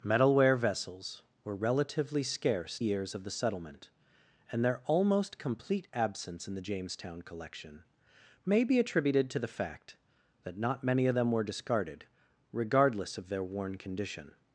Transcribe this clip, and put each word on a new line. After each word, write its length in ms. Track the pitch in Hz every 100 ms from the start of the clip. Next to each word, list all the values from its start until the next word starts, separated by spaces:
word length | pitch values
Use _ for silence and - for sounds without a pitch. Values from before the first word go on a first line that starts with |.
Metalware 540 | 104 113 135 139 131 127
vessels 640 | 117 92 - 92 95 - _ _
were 100 | 107
relatively 680 | 98 110 131 127 - 139 147
scarce 560 | 127 - 139 98 80 -
years 340 | 113 101 95
of 100 | 101
the 60 | 98
settlement, 640 | - 117 95 82 71 - _ _ _ _ _ _
and 140 | 117
their 160 | 123 127 -
almost 500 | 165 202 202 196 -
complete 500 | 139 110 - 196 -
absence 540 | 123 110 98 - 85 -
in 80 |
the 60 | 95
Jamestown 600 | 92 98 92 - 92 85
collection 600 | - 82 80 - 80 76 _ _ _ - - _ -
may 180 | 208
be 140 | 240 254
attributed 500 | 240 170 143 139 131
to 100 | 135
the 80 | 117
fact 500 | - 87 73 - - _ _ _ _
that 140 | 92 90
not 260 | 117 131
many 220 | 127 127
of 80 | 127
them 180 | 123 120
were 120 | 113
discarded, 640 | 104 101 - 113 85 71 - _ _ _ _
regardless 680 | 117 110 135 139 107 90 -
of 100 | 90
their 140 | 98
worn 340 | 92 98 98 95
condition. 560 | 98 92 101 - 71 _ _